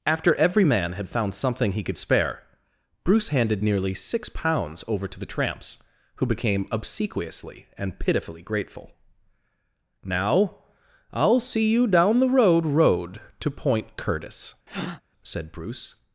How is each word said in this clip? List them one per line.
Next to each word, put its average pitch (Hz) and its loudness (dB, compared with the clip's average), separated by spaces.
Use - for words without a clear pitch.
After 151 2
every 185 4
man 95 2
had 95 -6
found 104 -2
something 117 0
he 98 -4
could 92 -4
spare 85 0
Bruce 208 2
handed 110 0
nearly 98 0
six - -4
pounds 95 -4
over 98 -2
to 95 -10
the 98 -8
tramps, - -6
who 131 0
became 101 0
obsequiously - -4
and 98 -4
pitifully 90 -2
grateful. - -6
"Now, 101 0
I'll 190 2
see 220 0
you 240 2
down 190 4
the 262 4
road 185 4
road 98 2
to 147 -2
Point - -2
Curtis," - -4
said 80 -6
Bruce. - -6